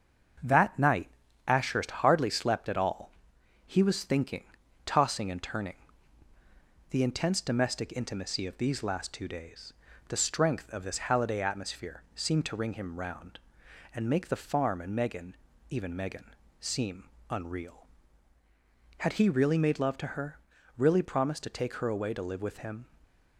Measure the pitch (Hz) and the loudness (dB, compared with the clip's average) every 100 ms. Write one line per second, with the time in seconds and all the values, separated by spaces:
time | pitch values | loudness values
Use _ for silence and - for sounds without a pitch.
0 | _ _ _ - 123 139 190 - 143 104 | _ _ _ -10 4 6 6 4 4 4
1 | - - _ _ - 131 - 113 - - | -2 -18 _ _ 2 2 4 -2 -2 4
2 | 127 160 117 - 123 107 - 98 92 - | 6 6 4 0 0 0 0 0 0 -2
3 | - - - _ _ _ - 185 196 185 | -14 -20 -20 _ _ _ 0 4 4 2
4 | - 139 131 - - - _ _ - - | 0 0 0 -6 -12 -20 _ _ 2 4
5 | 139 - 98 90 - 110 95 - - - | 4 0 -4 -6 -6 -6 -6 -10 -20 -20
6 | _ - - - - - _ _ - 131 | _ -20 -20 -20 -20 -20 _ _ -4 0
7 | 127 127 170 190 - 120 127 - 113 - | 0 0 0 0 0 2 2 0 -6 -6
8 | 117 98 90 - 92 - 127 131 104 92 | -6 -6 -6 -4 -4 -2 -2 0 -2 -4
9 | - - 92 85 82 - - - - - | -6 -8 -8 -8 -12 -18 -20 -20 -20 -20
10 | - 120 - - 160 123 - 107 92 - | -8 -2 -2 2 2 2 -6 -8 -6 -6
11 | - 127 113 104 98 98 98 - 87 - | 2 2 2 0 -2 -2 -8 -8 -10 -12
12 | - - - 160 151 107 113 101 92 85 | -20 -8 0 2 2 -4 -4 -4 -8 -6
13 | 90 82 90 - - - - - - - | -8 -8 -14 -20 -20 -20 -20 -20 -14 -6
14 | 113 160 - - - 147 131 90 87 107 | 0 0 -2 -6 -2 0 0 -2 -4 -2
15 | 120 87 87 - - - - 131 95 87 | -2 -4 -12 -18 -20 -20 -8 -6 -4 -4
16 | 95 - - - - _ - - 107 90 | -6 -8 -16 -20 -20 _ -6 -2 -2 -6
17 | - - - 113 85 90 85 - - - | -16 -20 -8 -6 -4 -6 -8 -16 -20 -20
18 | _ _ _ _ _ _ _ _ - - | _ _ _ _ _ _ _ _ -20 -4
19 | 170 - 214 131 143 160 156 147 135 - | -2 4 4 4 4 4 4 2 0 -2
20 | 147 - 147 - _ _ _ - 139 185 | -8 -6 -8 -12 _ _ _ 2 4 4
21 | 175 139 135 151 - - 123 - 120 104 | 2 0 0 -2 -8 -4 -4 -2 -2 0
22 | 104 110 90 92 101 - 110 110 120 - | -2 -4 -4 -4 -6 -6 -10 -10 -14 -20
23 | - _ _ | -20 _ _